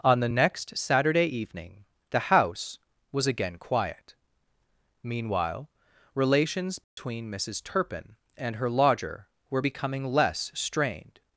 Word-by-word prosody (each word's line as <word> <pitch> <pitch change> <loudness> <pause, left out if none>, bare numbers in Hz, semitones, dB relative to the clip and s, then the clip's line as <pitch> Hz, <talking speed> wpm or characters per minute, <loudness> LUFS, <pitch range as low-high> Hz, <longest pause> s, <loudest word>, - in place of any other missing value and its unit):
On 130 -2 +7
the 120 -1 +1
next 130 +9 +2
Saturday 155 +5 +4
evening 100 - -8 0.3
the - - 0
house - - +4 0.3
was 140 0 +1
again 95 -10 -1
quiet. - - -3 0.9
Meanwhile, 120 - -3 0.5
relations 155 +8 +2
between 115 -3 -9
Missus 100 +1 -4
Turpin 180 - -4 0.2
and 120 -4 -4
her 125 +1 -1
lodger 120 -5 +2 0.2
were 130 -1 0
becoming 135 0 -3
less 140 +4 +2
strained. - - -2
130 Hz, 115 wpm, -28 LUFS, 110-140 Hz, 0.9 s, On